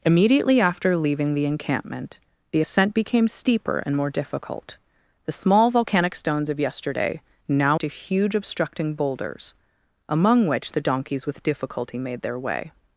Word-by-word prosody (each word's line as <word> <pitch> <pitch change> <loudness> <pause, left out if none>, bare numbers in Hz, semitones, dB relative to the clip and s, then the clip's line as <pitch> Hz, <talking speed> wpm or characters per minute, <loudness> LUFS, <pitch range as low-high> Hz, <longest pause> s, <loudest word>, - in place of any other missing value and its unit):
Immediately 235 - +5
after 180 -3 +2
leaving 145 -1 0
the 145 0 0
encampment, 145 - -4 0.3
the 160 - +2
ascent 195 +6 +2
became 225 +1 +3
steeper 225 0 0
and 140 0 -1
more 145 0 -1
difficult; 145 0 -7 0.5
the - - -4
small 215 +5 +4
volcanic 195 -7 +2
stones 150 -1 -2
of 150 0 -3
yesterday 140 - -3 0.3
now 145 +3 +3
to 155 - -2
huge 195 +8 -2
obstructing 165 -6 -3
boulders, 140 -4 -5 0.6
among 210 +9 +4
which - - -1
the 155 - -2
donkeys 135 0 -3
with 145 - -6
difficulty 130 -4 -4
made 125 -1 -7
their 120 +1 -4
way. 105 - -5
155 Hz, 150 wpm, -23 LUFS, 145-200 Hz, 0.6 s, Immediately